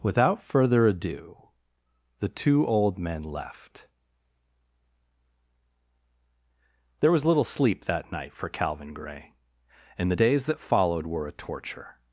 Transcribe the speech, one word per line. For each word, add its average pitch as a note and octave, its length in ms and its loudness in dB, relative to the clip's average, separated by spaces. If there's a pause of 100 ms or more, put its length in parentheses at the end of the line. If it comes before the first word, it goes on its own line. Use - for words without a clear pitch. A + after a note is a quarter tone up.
Without B2 380 2
further A#2+ 460 4
ado E2+ 600 -4 (680)
the G2+ 100 -4
two D3 360 2
old G#2 320 2
men E2 260 -6
left. - 640 -12 (3250)
There D#3 100 4
was D3+ 140 2
little D#3 180 4
sleep A#2 420 0
that E2 260 -4
night C#2+ 220 -8
for - 160 -8
Calvin D2+ 440 -4
Gray, D2 400 -14 (640)
and F2+ 140 0
the F2+ 40 2
days B2 320 2
that D#3 140 -4
followed E2+ 480 0
were D#2+ 200 -6
a D2 60 -10
torture. - 680 -14 (140)